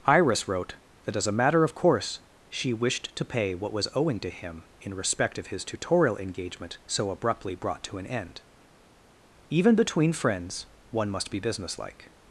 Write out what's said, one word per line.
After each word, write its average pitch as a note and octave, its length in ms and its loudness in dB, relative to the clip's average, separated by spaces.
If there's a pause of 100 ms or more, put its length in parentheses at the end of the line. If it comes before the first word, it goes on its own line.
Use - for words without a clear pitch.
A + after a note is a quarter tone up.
Iris C#3+ 420 6
wrote F#2 280 -4 (300)
that, G2+ 100 -4
as G2+ 120 0
a G#2 100 0
matter D3+ 260 6
of D3+ 120 0
course, - 440 2 (300)
she - 240 -2
wished A#2+ 420 -2
to - 100 -4
pay G2+ 300 -2
what G2 180 -6
was G2+ 220 -2
owing C3+ 260 2
to F2+ 80 -6
him E2+ 380 -12 (140)
in G2+ 120 -8
respect - 440 -2
of G2+ 100 -10
his F#2+ 160 -8
tutorial D3 540 2
engagement F2+ 680 -10
so G2+ 260 -2
abruptly G2+ 440 -2
brought F2 280 -6
to - 140 -10
an F#2 100 -10
end. A2 340 -8 (1080)
"Even F3+ 260 6
between E3+ 360 4
friends, G2 540 -2 (240)
one A2 200 -2
must G2 200 -4
be G2+ 100 -4
businesslike. F#2 720 -8 (200)